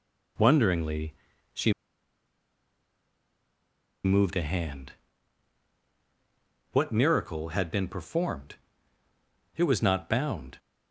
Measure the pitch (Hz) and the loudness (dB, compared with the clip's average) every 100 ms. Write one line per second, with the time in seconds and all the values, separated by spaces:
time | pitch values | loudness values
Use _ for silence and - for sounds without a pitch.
0 | _ _ _ - 110 151 104 85 78 78 | _ _ _ 4 4 6 4 2 -2 -4
1 | 78 - _ _ _ - 113 101 _ _ | -6 -10 _ _ _ -2 0 0 _ _
2 | _ _ _ _ _ _ _ _ _ _ | _ _ _ _ _ _ _ _ _ _
3 | _ _ _ _ _ _ _ _ _ _ | _ _ _ _ _ _ _ _ _ _
4 | 95 98 98 92 76 90 73 69 65 - | 2 2 2 -2 -2 -4 -4 -8 -14 -20
5 | _ _ _ _ _ _ _ _ _ _ | _ _ _ _ _ _ _ _ _ _
6 | _ _ _ _ _ _ _ - - 104 | _ _ _ _ _ _ _ -2 0 0
7 | 147 139 - 80 82 95 87 101 92 92 | 2 0 -2 -8 -4 -4 -2 -2 -4 -8
8 | - 165 175 78 67 - _ _ _ _ | -4 -4 -2 -6 -10 -20 _ _ _ _
9 | _ _ _ _ _ - 165 110 104 92 | _ _ _ _ _ -4 0 2 2 0
10 | - 117 147 90 65 - _ _ _ | 0 -2 -2 -6 -10 -18 _ _ _